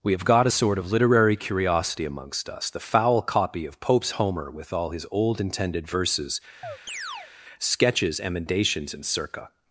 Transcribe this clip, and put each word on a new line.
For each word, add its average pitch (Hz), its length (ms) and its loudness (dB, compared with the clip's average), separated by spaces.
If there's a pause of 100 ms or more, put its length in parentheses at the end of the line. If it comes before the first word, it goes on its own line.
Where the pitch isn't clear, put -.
We 101 100 4
have 90 120 -2
got 120 220 6
a 123 40 4
sort 101 300 2
of 90 140 -4
literary 113 440 6
curiosity 90 680 0
amongst 69 460 -8
us: - 180 -8
the - 100 -10
foul 117 440 2
copy 90 420 0
of 71 160 -12
Pope's 123 300 2
Homer 85 400 -2
with 76 200 -12
all 85 200 -2
his 80 180 -8
old 107 320 0
intended 90 460 -4
verses, 82 520 -2 (1200)
sketches, - 600 0
emendations 87 720 -2
and 71 140 -12
circa. - 420 -6 (240)